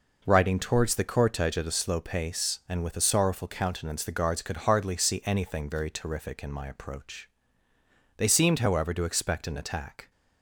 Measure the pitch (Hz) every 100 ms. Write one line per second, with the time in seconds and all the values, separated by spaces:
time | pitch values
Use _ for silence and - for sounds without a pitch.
0 | _ _ - 95 92 92 - 123 117 -
1 | 98 - 117 - 82 85 82 - - 85
2 | - 90 82 - - - - 90 82 85
3 | - 107 95 90 90 - 92 87 80 76
4 | - 87 85 85 - - - 107 98 90
5 | - 95 - 98 87 80 73 78 78 -
6 | 80 76 - 67 73 71 69 65 - 69
7 | - - - _ _ _ _ _ _ _
8 | _ - 107 - 165 160 113 85 78 85
9 | 85 - - 80 - 73 - 85 69 -
10 | - _ _ _